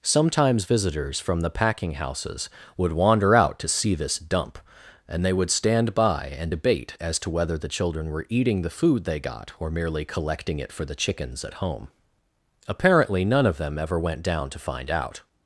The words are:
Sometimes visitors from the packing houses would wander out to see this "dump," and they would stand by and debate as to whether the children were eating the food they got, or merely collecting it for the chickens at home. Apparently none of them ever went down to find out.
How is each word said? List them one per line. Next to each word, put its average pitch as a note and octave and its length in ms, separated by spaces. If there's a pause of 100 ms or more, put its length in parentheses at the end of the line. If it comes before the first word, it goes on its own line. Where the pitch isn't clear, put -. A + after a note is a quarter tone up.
Sometimes C#3+ 600
visitors D2+ 560
from E2+ 220
the E2 80
packing G2+ 440
houses - 540 (300)
would F2 160
wander G2+ 420
out G2+ 240
to - 80
see - 260
this D2+ 240
"dump," E2 400 (480)
and F2 200
they F#2 80
would F#2 160
stand A2+ 440
by D2 440
and E2+ 120
debate E2 540
as E2 200
to F2 100
whether E2 260
the D#2 120
children D#2+ 420
were D#2 180
eating A#2 320
the E2+ 80
food C3+ 360
they D#2 140
got, B1 400
or D#2+ 120
merely D#2+ 340
collecting D#2 540
it - 120
for - 140
the C#2 100
chickens C#2 480
at - 220
home. A#1+ 240 (800)
Apparently A2 580
none B2+ 220
of E2+ 100
them D2+ 220
ever D#2+ 200
went E2 220
down D#2 300
to - 80
find C2 320
out. D#2+ 300 (240)